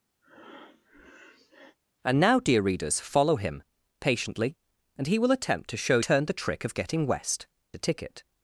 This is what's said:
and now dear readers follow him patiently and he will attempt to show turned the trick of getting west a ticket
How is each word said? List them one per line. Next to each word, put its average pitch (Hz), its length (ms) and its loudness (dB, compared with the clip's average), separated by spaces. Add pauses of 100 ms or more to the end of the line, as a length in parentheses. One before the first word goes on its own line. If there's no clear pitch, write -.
(2000)
and 127 120 2
now 220 220 4
dear 120 220 4
readers 90 400 -2
follow 147 340 2
him 85 260 -6 (380)
patiently 123 560 -2 (420)
and 139 100 -4
he 208 120 2
will 247 120 2
attempt 151 380 -2
to 117 80 -8
show 123 220 2
turned 143 280 2
the - 60 -4
trick - 320 -4
of 120 100 -6
getting 135 320 -2
west - 400 -4 (280)
a 104 40 -12
ticket - 460 -6 (200)